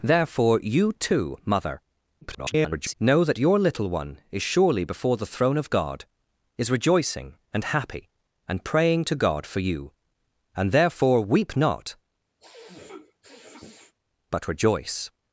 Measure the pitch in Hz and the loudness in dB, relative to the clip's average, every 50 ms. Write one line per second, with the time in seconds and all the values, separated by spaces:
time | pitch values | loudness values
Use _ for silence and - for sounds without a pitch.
0 | - 120 160 170 165 - - - 117 113 113 107 - 107 113 160 202 214 - _ | 2 4 2 2 2 0 0 2 4 4 4 2 0 0 2 2 2 2 0 _
1 | - - 202 139 90 71 67 - _ 98 101 95 - 76 67 - _ _ _ _ | -2 0 0 0 0 -2 -6 -8 _ -2 -2 0 -2 -4 -8 -8 _ _ _ _
2 | _ _ _ _ - - - - - - - 156 156 - 82 76 - - - _ | _ _ _ _ -18 -18 -12 -10 -8 -2 0 0 0 0 -2 -4 -4 -8 -4 _
3 | 107 123 139 165 175 151 123 110 127 165 196 202 196 170 - - 107 92 87 80 | 2 4 4 4 4 2 0 2 2 2 4 4 2 0 0 0 -4 -2 -2 -4
4 | 71 73 69 - _ _ - 95 - - - 175 190 180 135 98 87 - 95 - | -4 -6 -12 -16 _ _ -6 -6 -4 0 2 4 4 4 4 2 -2 -4 -6 -2
5 | - 127 123 101 104 - - - 123 131 143 151 143 - - 98 82 69 69 71 | 0 0 0 0 -2 -8 -2 0 0 2 2 0 -2 0 0 0 0 -2 -8 -10
6 | - _ _ _ _ _ _ _ _ _ _ - 120 113 127 120 - 156 180 180 | -14 _ _ _ _ _ _ _ _ _ _ -4 0 0 0 2 4 4 4 4
7 | 143 - - - 65 67 73 _ _ _ - 107 - - - 151 117 - - - | 2 0 -6 -8 -12 -14 -18 _ _ _ -4 -4 -2 0 -2 -2 -4 -4 -12 -14
8 | - _ _ _ _ _ _ _ _ - 92 92 _ - - 156 165 165 165 165 | -14 _ _ _ _ _ _ _ _ -6 -6 -6 _ 0 0 2 4 4 2 0
9 | 160 - 160 135 113 92 76 76 71 - - 101 92 92 85 73 71 67 _ _ | 0 -2 -2 0 2 0 0 -2 -6 -6 -4 -2 -2 -2 -2 -4 -6 -14 _ _
10 | _ _ _ _ _ _ _ _ _ _ _ - 98 98 92 147 170 175 - - | _ _ _ _ _ _ _ _ _ _ _ -2 0 2 4 4 2 2 2 2
11 | 143 131 127 117 104 98 127 208 214 - - 131 156 139 82 - - - - _ | 2 4 4 2 2 2 2 2 2 0 0 0 0 0 0 -4 -8 -16 -16 _
12 | _ _ _ _ _ _ _ _ _ - - 480 453 415 359 311 - - 381 311 | _ _ _ _ _ _ _ _ _ -20 -20 -20 -20 -20 -20 -20 -18 -18 -18 -18
13 | - _ _ _ _ - 277 240 - - - - - 214 - - - _ _ _ | -20 _ _ _ _ -20 -20 -20 -20 -20 -20 -20 -20 -20 -20 -20 -20 _ _ _
14 | _ _ _ _ _ _ - 82 - - 85 - - 110 104 76 67 - - - | _ _ _ _ _ _ -6 -4 -4 -6 -2 2 2 2 2 2 -2 -6 -8 -8
15 | - - _ _ _ _ | -8 -10 _ _ _ _